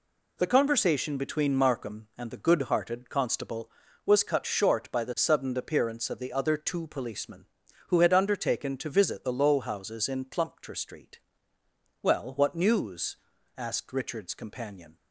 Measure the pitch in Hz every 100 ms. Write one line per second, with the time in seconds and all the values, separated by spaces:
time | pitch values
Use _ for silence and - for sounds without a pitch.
0 | _ _ _ _ 180 254 285 277 185 147
1 | - 143 135 - 143 135 135 120 120 107
2 | 107 - 120 113 165 170 127 117 - 120
3 | 127 139 123 - 110 113 113 _ _ _
4 | - 208 - 160 - - 196 117 - 120
5 | 117 120 - 151 135 127 - 151 117 113
6 | - 113 127 131 156 151 - 170 160 143
7 | 123 104 - 90 92 _ _ _ _ 170
8 | 175 185 196 202 143 120 139 135 156 156
9 | 165 101 127 123 147 143 120 104 98 113
10 | 120 131 131 - 156 _ - 95 - 80
11 | 65 - _ _ _ _ _ _ _ _
12 | 190 101 107 135 143 165 190 226 110 87
13 | - - _ _ _ - 117 - - 131
14 | - 117 95 - 110 - 110 98 85 -
15 | _